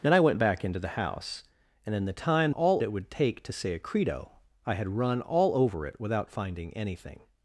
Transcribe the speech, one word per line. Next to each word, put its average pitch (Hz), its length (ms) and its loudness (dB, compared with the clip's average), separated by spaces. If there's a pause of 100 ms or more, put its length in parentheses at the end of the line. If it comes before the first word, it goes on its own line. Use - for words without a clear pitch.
Then 147 120 4
I 185 60 8
went 147 200 6
back 104 260 2
into 90 140 -2
the 92 200 -4
house, - 440 -6 (420)
and 107 80 -4
in 101 120 0
the 98 80 -4
time 160 400 2
all 165 340 2
it 107 100 -2
would 98 180 -6
take - 340 0
to - 80 -10
say 92 200 -4
a 82 60 -4
credo 87 540 -2 (340)
I 110 80 0
had 98 140 -2
run 123 340 -2
all 175 340 0
over 95 300 2
it - 120 -12
without 107 320 -2
finding 87 440 -6
anything. - 480 -8 (220)